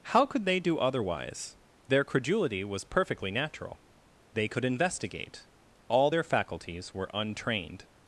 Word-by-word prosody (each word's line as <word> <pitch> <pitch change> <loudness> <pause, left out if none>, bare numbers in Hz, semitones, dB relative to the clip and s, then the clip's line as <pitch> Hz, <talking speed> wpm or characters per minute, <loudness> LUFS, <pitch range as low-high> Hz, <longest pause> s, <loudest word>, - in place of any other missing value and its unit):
How 275 - +6
could 275 -6 -2
they 185 -1 +4
do 175 -3 +1
otherwise? 115 - -2 0.3
Their 135 +1 +5
credulity 135 - +1
was 100 -1 -5
perfectly 185 - 0
natural. 140 +9 -4 0.5
They 110 -1 +1
could 120 +3 -2
investigate; 150 +8 -2 0.4
all 135 +5 +5
their 165 +1 +2
faculties 85 - -3
were 95 -1 -5
untrained. 105 -3 -3
125 Hz, 135 wpm, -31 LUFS, 100-165 Hz, 0.5 s, How